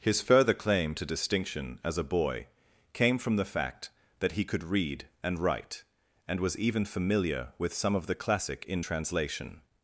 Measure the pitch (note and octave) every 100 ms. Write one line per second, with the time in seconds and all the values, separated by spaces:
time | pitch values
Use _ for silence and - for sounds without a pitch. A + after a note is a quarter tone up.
0 | A2+ G#2 - B2+ A#2+ G#2 G#2+ G2 D#2+ D#2
1 | D2 D#2 - G2 F2+ D2 C2 A1+ E2 E2
2 | C#2+ F2 D2 A#1+ - _ _ _ _ -
3 | A#2+ B2+ B2 G#2+ F#2+ E2+ C2 - - _
4 | _ _ F#2 E2+ G2+ G2 E2+ G2 D#2+ C#2
5 | - _ F2 F2 F2 B1 - - - _
6 | _ _ - F#2 F#2 - A2+ A2 G2+ F#2+
7 | F#2 G#2 F2 C2+ B1 - E2+ - G#2 G2+
8 | E2 F#2 - G2+ - C2+ - F#2 E2 D#2+
9 | D#2 F2 D2 - - E2 _ _